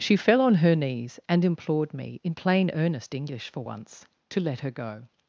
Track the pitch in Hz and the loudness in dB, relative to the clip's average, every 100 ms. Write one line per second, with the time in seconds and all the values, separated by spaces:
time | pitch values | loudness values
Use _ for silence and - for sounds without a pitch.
0 | - 202 - 247 262 190 170 160 139 123 | 2 2 4 4 4 6 6 4 0 -4
1 | 120 - - 175 180 165 - 156 151 135 | -8 -12 0 2 2 0 -2 -2 -2 -6
2 | 123 120 180 160 185 185 185 160 165 139 | -10 -8 -6 -2 2 2 2 0 -2 -2
3 | - 135 147 123 - - 113 107 110 - | -6 -8 -8 -10 -10 -10 -10 -12 -14 -20
4 | - _ _ 196 165 127 139 120 117 107 | -20 _ _ -4 -4 -4 -8 -8 -10 -10
5 | 120 _ | -16 _